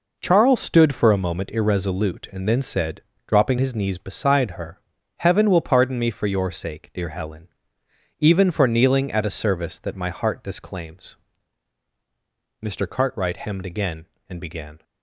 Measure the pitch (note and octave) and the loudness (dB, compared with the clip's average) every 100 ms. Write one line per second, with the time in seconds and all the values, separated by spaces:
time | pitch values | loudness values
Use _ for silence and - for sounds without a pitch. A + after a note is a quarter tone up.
0 | _ _ - F#3+ B3 B3+ - E3 D#3 - | _ _ 2 4 6 2 4 6 6 6
1 | A2+ G2+ F2+ E2+ G2 A2+ G#2 G2+ G2 F#2 | 4 4 0 -2 -4 0 2 2 0 0
2 | G2+ E2 - F#2+ F#2+ B2 C3+ G2 D#2+ D#2 | -2 -4 -10 -4 0 0 0 -2 -2 -6
3 | _ _ _ G#2 G#2+ B2 C3+ A2 G2 F#2 | _ _ _ 2 4 0 0 -2 -2 -4
4 | - - C#3 C#3 A#2 E2+ E2 - _ _ | -8 -4 2 2 0 -6 -10 -12 _ _
5 | _ _ E3+ F3+ G#3+ F3 - B2+ B2+ B2+ | _ _ 0 2 4 2 4 2 2 0
6 | A#2 - G#2 F#2+ F#2 - E2+ D2+ - - | -2 -2 -2 0 -2 -4 -8 -10 -12 -8
7 | E2+ D2+ D#2+ D#2 F2 _ _ _ _ _ | -6 -6 -10 -10 -20 _ _ _ _ _
8 | _ _ D3+ E3+ F#3+ - B2+ A#2 B2+ C3+ | _ _ 2 4 2 2 2 4 4 2
9 | C#3 A2 G#2 - G#2+ F2 E2+ - G2+ F2+ | 0 -2 -2 -2 -2 0 -4 -6 -10 -6
10 | F2+ - A2 - - - - F#2 D#2+ F2 | -6 -2 -4 -4 -8 -10 -10 -10 -10 -14
11 | - - _ _ _ _ _ _ _ _ | -20 -20 _ _ _ _ _ _ _ _
12 | _ _ _ _ _ _ G#2+ - F#2+ - | _ _ _ _ _ _ -8 -6 -6 -2
13 | C3+ - F2+ F2+ - G2 F2+ F2+ G2 D#2+ | -4 -2 -4 -4 -8 -8 -6 -4 -6 -6
14 | D#2+ _ _ F2+ E2 E2 D2+ D2+ _ _ | -14 _ _ -10 -8 -10 -12 -18 _ _